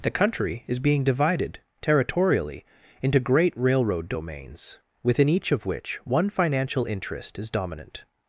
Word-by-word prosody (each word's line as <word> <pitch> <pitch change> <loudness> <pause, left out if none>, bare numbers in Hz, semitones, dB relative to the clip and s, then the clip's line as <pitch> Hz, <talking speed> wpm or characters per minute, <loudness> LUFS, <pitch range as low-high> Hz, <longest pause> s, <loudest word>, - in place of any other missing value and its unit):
The - - 0
country 195 - 0
is 125 0 -2
being 145 +1 +2
divided 145 +6 +1 0.2
territorially 150 - +1 0.4
into 135 +1 +4
great 140 +8 +3
railroad 120 -9 +1
domains, 80 -6 -9 0.2
within 125 +4 +4
each 180 +6 +1
of - - 0
which - - -5
one 200 - +1
financial 135 - 0
interest 100 -3 -7
is 110 +2 -6
dominant. 80 -7 -6
130 Hz, 140 wpm, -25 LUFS, 105-150 Hz, 0.4 s, into